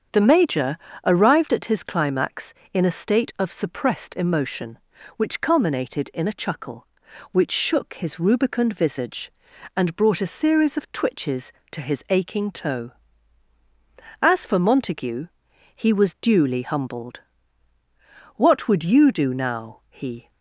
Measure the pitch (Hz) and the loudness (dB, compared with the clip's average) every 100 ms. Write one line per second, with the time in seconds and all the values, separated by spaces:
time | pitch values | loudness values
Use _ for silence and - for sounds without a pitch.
0 | _ 214 208 339 349 160 131 156 - - | _ 2 6 6 4 2 -2 -4 -12 -4
1 | - 175 214 302 320 254 - 220 - 180 | 0 4 6 4 2 -2 -2 -4 -2 -2
2 | 147 135 139 - - - _ 190 180 - | -2 -2 -4 -6 -16 -18 _ 0 0 0
3 | - 214 - - 190 - 190 - 262 175 | 0 0 0 -6 -6 -4 -8 -2 -2 -2
4 | - 175 175 165 131 - 117 117 _ _ | -8 -4 0 0 -2 -6 -12 -14 _ _
5 | - - 220 - - 330 180 131 127 151 | -20 -6 -4 -4 0 2 2 -2 -4 -6
6 | 135 - 175 - - 151 - 117 _ _ | -6 -4 -4 -4 -6 -6 -10 -16 _ _
7 | _ - - 180 190 - - 330 - - | _ -20 -4 -2 0 -2 0 -2 -2 -8
8 | 175 - 175 240 269 - 240 190 156 - | -8 -2 0 2 0 0 -2 0 -2 -2
9 | 123 - - _ _ - - - 175 - | -8 -8 -14 _ _ -20 -8 -2 -2 2
10 | 220 180 190 - 311 311 302 - - - | 0 2 -4 -2 2 2 2 -2 -8 -4
11 | - - - 127 - _ _ - 131 143 | -4 -4 -6 -6 -8 _ _ -10 -4 -6
12 | - 190 185 214 208 - 156 127 120 _ | 0 -2 0 -6 -6 -6 -6 -6 -8 _
13 | _ _ _ _ _ _ _ _ _ - | _ _ _ _ _ _ _ _ _ -20
14 | - - 311 359 - 190 180 262 - 165 | -20 -2 0 0 0 2 4 2 0 -6
15 | 123 117 165 _ _ _ _ _ 220 202 | -6 -6 -10 _ _ _ _ _ 0 4
16 | 202 - 226 208 139 123 123 147 131 120 | 2 2 2 4 4 0 -2 -4 -4 -6
17 | 123 - _ _ _ _ _ _ _ _ | -10 -16 _ _ _ _ _ _ _ _
18 | _ - - - 285 294 - 190 165 254 | _ -20 -20 2 4 4 2 0 4 6
19 | 294 175 139 127 131 117 113 - _ - | 6 4 0 0 -2 -4 -8 -18 _ -10
20 | 131 117 _ _ | -10 -10 _ _